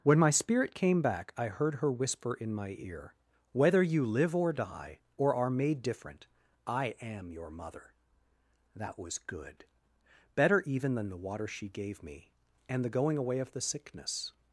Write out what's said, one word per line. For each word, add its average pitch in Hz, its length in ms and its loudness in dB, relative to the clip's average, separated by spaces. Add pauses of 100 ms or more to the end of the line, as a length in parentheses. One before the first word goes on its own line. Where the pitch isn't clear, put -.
When 147 140 8
my 160 140 8
spirit 240 420 2
came 180 280 4
back 104 360 -2
I 120 100 -2
heard 147 280 -2
her 139 160 0
whisper 123 420 -2
in 110 200 -4
my 101 260 -6
ear, 85 340 -12 (380)
"Whether 175 320 6
you 160 220 2
live 139 300 2
or 175 160 2
die, 92 480 -6 (180)
or 139 180 4
are 123 140 2
made 131 340 0
different, 76 440 -6 (380)
I 120 360 -2
am 104 300 -8
your 82 200 -10
Mother." 82 420 -14 (840)
That 107 220 -8
was 85 220 -10
good 71 460 -12 (760)
better 180 220 4
even 135 340 -2
than 107 140 -4
the 92 80 -8
water 101 320 -6
she - 180 -10
gave 101 340 -8
me 73 300 -16 (380)
and 127 160 -2
the 120 40 -2
going 147 280 0
away 127 220 0
of 131 120 -6
the - 80 -8
sickness. - 720 -8 (220)